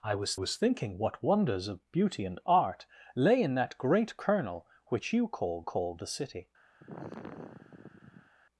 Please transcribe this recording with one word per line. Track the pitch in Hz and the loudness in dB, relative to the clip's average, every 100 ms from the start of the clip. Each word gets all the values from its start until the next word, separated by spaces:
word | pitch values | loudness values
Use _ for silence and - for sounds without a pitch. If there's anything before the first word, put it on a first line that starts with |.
"I | 107 | -2
was | 101 101 | -2 -2
was | - 92 - | -2 -4 0
thinking | 226 254 107 92 | 2 2 -4 -2
what | 104 - | -4 0
wonders | 131 208 170 95 101 | 2 4 4 0 -4
of | 95 _ | -8 _
beauty | 160 208 - 92 | 2 2 0 -6
and | 90 - | -4 4
art | 180 113 - - - - 120 | 4 4 -4 -16 -20 -8 2
lay | 143 254 | 4 6
in | 170 127 | 4 2
that | 123 - | 0 0
great | 131 190 220 - | 4 4 2 -2
kernel | - 208 113 87 _ - _ | 0 2 0 -6 _ -20 _
which | 123 - | -2 2
you | 233 240 | 0 0
call | - 90 85 | -2 -4 -4
call | 82 98 87 | -4 -2 -2
the | 85 101 | -4 -8
city. | - 139 90 - _ _ _ - - - - - - - - - - - - - - _ _ _ | -6 -8 -8 -14 _ _ _ -16 -12 -12 -12 -14 -14 -14 -16 -20 -20 -20 -20 -20 -20 _ _ _